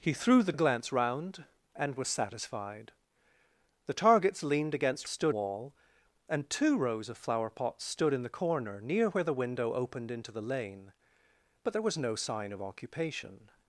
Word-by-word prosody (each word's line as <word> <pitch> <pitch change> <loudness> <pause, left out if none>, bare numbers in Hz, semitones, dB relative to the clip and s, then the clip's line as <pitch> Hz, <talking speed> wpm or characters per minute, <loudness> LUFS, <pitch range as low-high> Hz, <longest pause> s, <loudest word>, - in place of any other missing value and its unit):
He 160 - +1
threw 250 - +7
the 185 -6 +1
a - - -5
glance 135 -7 +2
round, 145 +9 -1 0.3
and 140 -2 -3
was 130 -1 -3
satisfied. 105 -1 -4 0.9
The - - -3
targets 205 -2 +6
leaned 150 0 +1
against 135 -1 0
stood 155 -6 +1
wall, 105 +3 -3 0.5
and 145 -2 -2
two 295 -1 +4
rows 115 - -1
of 120 - -10
flower 115 -1 -2
pots 120 +1 -5
stood 155 -3 +1
in 125 -2 0
the 120 - -7
corner 130 - -2
near 205 - +2
where 185 -3 0
the 160 - +1
window 125 -3 -2
opened 125 -1 -4
into 120 -1 -8
the 115 -1 -8
lane, 100 -5 -6 0.7
but 235 - 0
there 215 - 0
was 220 -6 0
no 120 -7 -1
sign 105 -2 -4
of 100 - -10
occupation. 110 - -7
130 Hz, 175 wpm, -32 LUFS, 110-160 Hz, 0.9 s, threw